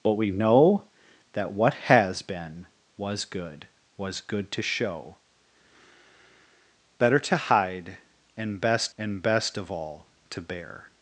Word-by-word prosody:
But 110 - +3
we 105 -1 0
know 125 - +6 0.5
That - - -4
what - - +3
has 95 0 +5
been 85 -2 -11 0.3
was 100 0 -5
good, 85 -6 -11 0.3
was 95 -2 -7
good 100 -2 -6
to - - -4
show, - - -3 1.8
Better 120 +4 +5
to - - +1
hide, 90 0 0 0.4
and 105 -3 -7
best 115 0 +1
and 105 -3 -6
best 110 -1 +1
of 100 -4 -8
all 75 -1 -9 0.3
to - - -8
bear. 85 -1 -12
100 Hz, 130 wpm, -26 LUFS, 90-110 Hz, 1.8 s, know